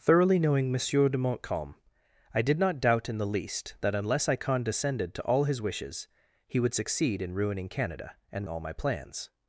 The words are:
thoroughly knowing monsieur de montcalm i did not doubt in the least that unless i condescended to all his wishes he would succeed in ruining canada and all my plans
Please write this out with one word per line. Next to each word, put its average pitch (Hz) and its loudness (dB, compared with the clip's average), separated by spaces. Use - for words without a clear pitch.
thoroughly 180 6
knowing 139 2
monsieur 139 4
de 131 0
montcalm 120 -4
i 117 2
did 139 2
not 180 0
doubt 117 4
in 110 -4
the 104 0
least 98 -4
that 101 0
unless 104 0
i 139 2
condescended 120 -2
to - -8
all 135 2
his 139 -2
wishes - -6
he - 0
would 120 2
succeed 110 0
in 90 -4
ruining 98 -2
canada - -6
and 98 -6
all 82 -6
my 78 -6
plans 78 -6